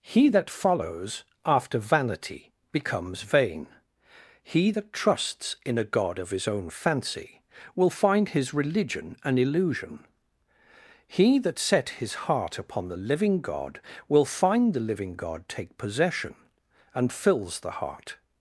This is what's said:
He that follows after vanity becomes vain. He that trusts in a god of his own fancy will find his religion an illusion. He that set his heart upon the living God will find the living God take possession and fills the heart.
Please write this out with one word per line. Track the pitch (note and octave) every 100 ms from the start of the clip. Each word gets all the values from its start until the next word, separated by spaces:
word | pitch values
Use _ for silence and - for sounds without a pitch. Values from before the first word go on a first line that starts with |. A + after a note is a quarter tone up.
He | - - C#4+
that | G3 -
follows | - F#3+ F3 E2 E2+ G2 - - _
after | - C#3 - A#2+
vanity | G#2 D#3 B2+ F#2 - C#2+ _ _ _
becomes | D3+ - G2 F2+ F#2
vain. | G#2 D3 A#2 D#2 C#2+ - _ _ _ - - _
He | - D#3+ G3
that | G#3 -
trusts | - G#3 E3 - - - -
in | - A#2
a |
god | G#2 A#2 F#2 F#2
of | F#2
his | F#2+ -
own | G#2 E2+
fancy | - F3 C#3+ - - - _ _ - -
will | - F3+
find | - G3+ G3+ G3+
his | D3 B2+
religion | D3 C#3+ F#3 F#3+ - D#2 C#3
an | C#3+ B2+
illusion. | C3 D#3 F#3 C3 - D#2 - _ _ _ _ _ _ - - _ _
He | - G#3+ C#4
that | F#3+ -
set | - F3+ - -
his | A2
heart | - - C#3 F2 -
upon | - - F2+
the | F2
living | G#2 D3+ G#3 F#3+
God | - C#2+ C#2 - - - -
will | D3
find | C#3 - F#3 A3+ A#3+
the | C#3+
living | A2 G2+ F#2+
God | F2 E2+ D#2+ -
take | - E2 -
possession | G#2 A2 F3 - - - _ _ _ _ _
and | C3 B2
fills | - G3+ D3+ F2+ -
the | F2
heart. | - C#2 - - - _ _